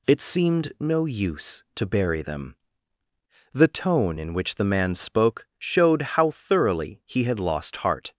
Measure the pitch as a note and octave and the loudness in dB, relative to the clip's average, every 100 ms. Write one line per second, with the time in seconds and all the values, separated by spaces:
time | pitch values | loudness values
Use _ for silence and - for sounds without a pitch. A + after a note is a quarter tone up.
0 | - D3 - F#3 E3+ E3+ C3+ - D3+ D#3+ | 4 2 2 2 2 2 -2 -6 -2 0
1 | D#3+ A2 F#2+ D2+ - - _ - G2+ G#2 | 0 -2 -2 -2 -10 -12 _ -6 -2 0
2 | F2+ D#2+ D2+ D2 C2 - _ _ _ _ | 0 -2 -4 -8 -10 -16 _ _ _ _
3 | _ _ _ _ _ B2+ D#3+ - F#3+ E3 | _ _ _ _ _ 2 2 4 0 0
4 | F#2+ D#2 D#2+ E2+ F2 - G2+ G2 F#2 F2+ | 0 -2 -4 -4 -4 -2 0 0 0 -2
5 | - A2+ A2+ - - _ - - E3+ D#3 | -2 2 2 0 -20 _ -2 2 4 2
6 | C#3 - D#3+ - - G3 A#2 E2+ D2 G2 | 0 0 0 -2 -2 2 2 0 -4 -10
7 | _ B2+ A#2+ A2+ F2+ D#2 - - F#2+ C#2 | _ -2 0 0 -2 -2 -4 -2 -2 -2
8 | - | -6